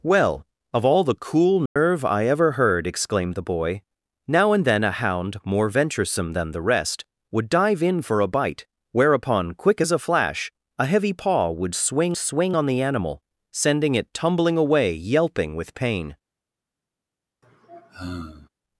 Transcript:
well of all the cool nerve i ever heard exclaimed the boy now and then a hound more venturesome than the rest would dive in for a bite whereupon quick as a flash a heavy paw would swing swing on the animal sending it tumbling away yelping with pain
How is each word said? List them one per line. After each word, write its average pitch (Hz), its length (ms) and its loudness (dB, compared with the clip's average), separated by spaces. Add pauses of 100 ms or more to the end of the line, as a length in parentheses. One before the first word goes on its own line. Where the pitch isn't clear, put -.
well 147 440 0 (260)
of 117 100 0
all 156 200 4
the 131 160 0
cool 180 400 2
nerve 156 440 0
i 104 220 0
ever 147 280 2
heard 98 340 2
exclaimed 90 480 -2
the 95 80 -6
boy 87 380 -2 (460)
now 185 240 4
and 202 140 2
then 107 180 2
a 104 80 2
hound 92 540 -4
more 101 240 2
venturesome 107 640 -2
than 82 200 -4
the 82 100 -6
rest 95 420 -2 (260)
would 110 200 -2
dive 185 320 2
in 175 200 0
for 107 180 0
a 101 80 2
bite 98 380 -4 (260)
whereupon 120 640 2
quick - 260 0
as 165 120 0
a 165 60 0
flash 131 520 -2 (280)
a 131 80 0
heavy 196 260 0
paw 160 380 0
would 87 240 -4
swing 165 420 -2
swing 175 400 -2
on 151 120 2
the 127 140 0
animal 107 400 -2 (300)
sending 147 440 0
it - 200 -2
tumbling 170 420 0
away 143 380 2
yelping 92 600 -2
with - 180 -8
pain 90 400 -4 (2750)